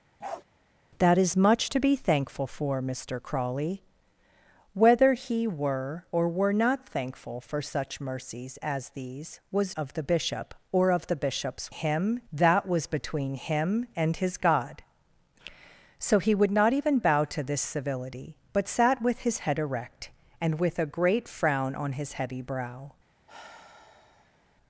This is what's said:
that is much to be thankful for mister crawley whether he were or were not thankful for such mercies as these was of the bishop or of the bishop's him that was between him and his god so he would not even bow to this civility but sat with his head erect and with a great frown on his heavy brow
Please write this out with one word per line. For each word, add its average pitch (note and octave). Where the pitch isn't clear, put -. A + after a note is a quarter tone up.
that F3
is F3+
much G3+
to C4+
be C4+
thankful C#3+
for C#3
mister C3
crawley C#3
whether A#3
he A#3
were C#3+
or E3+
were F#3+
not A#3+
thankful B2+
for D3
such -
mercies C3
as C#3
these C3+
was G3
of C#3+
the D#3
bishop C#3+
or F#3
of F3
the F3
bishop's -
him F3+
that E3+
was E3+
between C#3
him E3+
and E3
his F#3
god C#3+
so -
he G#3+
would G3
not G#3+
even C#4+
bow D3+
to C#3+
this C#3+
civility C3
but G3
sat B3
with A#3+
his A#3
head D3
erect C3+
and E3
with F3
a E3
great F3+
frown C3+
on C#3+
his C#3
heavy B2+
brow C3